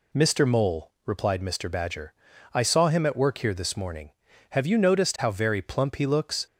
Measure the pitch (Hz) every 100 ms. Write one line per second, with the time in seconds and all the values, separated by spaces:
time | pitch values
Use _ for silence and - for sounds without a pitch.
0 | _ 139 156 - 135 120 101 82 - _
1 | - 101 104 95 92 - 92 87 85 -
2 | 78 _ _ - - 127 117 160 170 165
3 | 151 - 139 - 113 92 87 - 95 78
4 | 76 _ _ - _ 135 139 226 185 190
5 | 180 - 120 95 110 104 - - 139 -
6 | 139 147 - - -